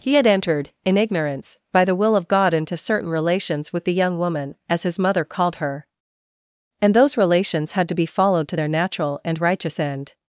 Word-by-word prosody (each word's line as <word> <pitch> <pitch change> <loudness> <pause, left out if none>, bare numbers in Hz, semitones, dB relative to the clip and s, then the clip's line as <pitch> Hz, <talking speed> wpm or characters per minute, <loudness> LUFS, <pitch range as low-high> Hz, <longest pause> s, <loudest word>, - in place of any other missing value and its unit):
He 275 +1 +1
had 285 -3 +5
entered 175 -9 +2
in 190 +1 +2
ignorance, 160 -10 -2
by 185 -1 +5
the 185 - +1
will 215 +4 +2
of 190 -4 0
God, 195 -3 +3
into 155 +2 -2
certain 185 +2 -2
relations 165 -1 -1
with 175 -1 -5
"the 180 - +1
young 180 -1 0
woman," 155 -5 -4
as 170 0 0
his 175 -1 -3
mother 190 -2 +1
called 175 +2 -2
her, 145 -1 -6 1.0
and 205 +1 +4
those 265 +3 +5
relations 175 -5 +2
had 185 -3 0
to - - -2
be 170 -2 0
followed 190 -5 +1
to 175 - -5
their 155 -2 -2
natural 155 -3 -2
and 165 0 -3
righteous 170 -2 -1
end. 140 -2 -5
175 Hz, 200 wpm, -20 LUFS, 155-190 Hz, 1.0 s, had